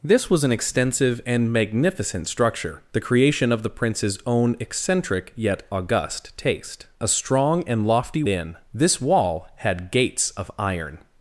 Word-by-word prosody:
This 230 +9 +4
was 175 -5 +4
an 135 - +3
extensive 125 +1 +1
and 120 -1 +1
magnificent 115 - 0
structure, - - -1
the - - -1
creation 130 0 +3
of 115 -2 +1
the 110 - -3
prince's 105 -2 -2
own 120 -1 +2
eccentric 115 - -2
yet 105 -5 -2
august 95 -2 -3
taste. - - -4
A - - -2
strong 145 +5 +2
and 110 -3 0
lofty 120 +7 +1
in. 85 -4 -3 0.2
This - - +3
wall - - +1
had 90 0 -3
gates 125 +3 +2
of - - -9
iron. 90 -8 -4
120 Hz, 150 wpm, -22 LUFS, 100-130 Hz, 0.2 s, This